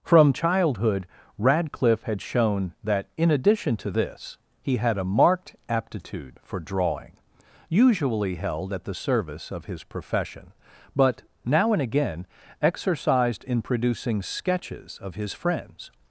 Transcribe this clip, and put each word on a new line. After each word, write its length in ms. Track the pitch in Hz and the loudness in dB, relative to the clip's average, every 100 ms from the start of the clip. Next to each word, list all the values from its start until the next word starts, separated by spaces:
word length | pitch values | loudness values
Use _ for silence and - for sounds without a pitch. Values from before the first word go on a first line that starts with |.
From 300 | - 165 147 | 8 8 8
childhood 720 | 127 165 190 170 110 113 98 92 - - - | 4 0 0 0 2 0 0 -4 -18 -20 0
Radcliffe 640 | 113 156 165 - 120 110 | 2 2 -2 0 2 2
had 180 | - 104 | -2 -6
shown 520 | - 123 113 101 92 - | -2 0 2 0 -4 -6
that, 240 | 107 98 - - | -4 -4 -4 0
in 140 | 165 | 2
addition 460 | 147 190 220 - 113 | 4 2 2 -2 -2
to 140 | 104 | -2
this, 460 | 98 85 - - - _ _ | -2 -2 -6 -18 -18 _ _
he 160 | - 123 | -4 0
had 200 | 117 101 | 0 0
a 80 | |
marked 500 | 92 104 160 180 - - - | 0 4 4 2 -6 -20 -4
aptitude 680 | 117 - 104 - 92 67 - | -4 -4 -12 -10 -10 -10 -18
for 160 | - 95 | -10 -8
drawing, 540 | 80 95 87 73 - _ _ _ - - _ | -4 -2 0 -2 -10 _ _ _ -20 -20 _
usually 640 | 165 254 202 139 110 101 | 4 4 4 0 0 -2
held 380 | 85 92 78 92 | -2 -4 -4 -4
at 100 | 95 | -6
the 100 | 104 | -6
service 580 | 95 - 123 80 76 - | -6 0 0 -2 -10 -8
of 140 | 90 | -10
his 180 | 92 85 | -8 -10
profession, 680 | - 92 - 107 87 - - _ _ - - | -8 -10 -2 -2 -2 -10 -20 _ _ -20 -8
but 260 | - 131 120 _ _ | 2 2 0 _ _
now 260 | 117 151 226 | 0 2 2
and 100 | 202 | 0
again 460 | 123 135 120 80 90 - - - | 0 0 0 -4 -10 -16 -20 -2
exercised 840 | 156 - - 160 - 131 123 113 | -2 0 -2 0 2 2 2 -2
in 160 | - 120 | -2 -4
producing 600 | - 120 123 117 127 110 | 0 0 0 0 -2 -2
sketches 760 | - - - 180 - - - - | -4 -6 -2 -2 -4 -12 -12 -12
of 140 | 98 | -10
his 180 | 95 104 | -6 -8
friends. 580 | - 175 160 - - - _ _ | -4 -2 -2 -6 -18 -20 _ _